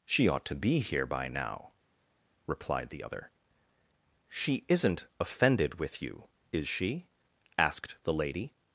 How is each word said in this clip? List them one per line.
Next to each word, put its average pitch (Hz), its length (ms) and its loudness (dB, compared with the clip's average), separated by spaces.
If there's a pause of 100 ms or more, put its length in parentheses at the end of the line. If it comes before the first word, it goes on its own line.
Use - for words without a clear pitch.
"She 127 220 4
ought 69 180 2
to - 100 -4
be 123 240 2
here 73 260 0
by 65 220 -2
now," 62 420 -6 (760)
replied 67 440 -4
the 71 140 -10
other. - 280 -10 (1000)
"She - 380 -2
isn't 123 380 4 (140)
offended 98 600 2
with - 220 -4
you; 55 240 -10 (260)
is 78 160 0
she?" 123 380 -4 (520)
asked - 460 0
the 82 100 2
lady. 78 380 -2 (240)